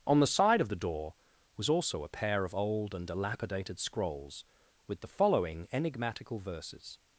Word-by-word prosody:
On 145 +1 +8
the 145 - +8
side 215 - +6
of - - 0
the 105 - -3
door 75 -2 -5 0.4
was 105 - 0
also 165 +3 +2
a - - -8
pair 105 -3 0
of 90 - -9
old 105 0 -1
and 90 -2 -6
dilapidated 95 +1 -4
scrolls 70 -1 -4 0.4
with - - -6
the - - -11
following 90 - +2
enigmatical 120 -5 -3
verses. 90 -5 -10
105 Hz, 165 wpm, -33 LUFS, 90-135 Hz, 0.4 s, On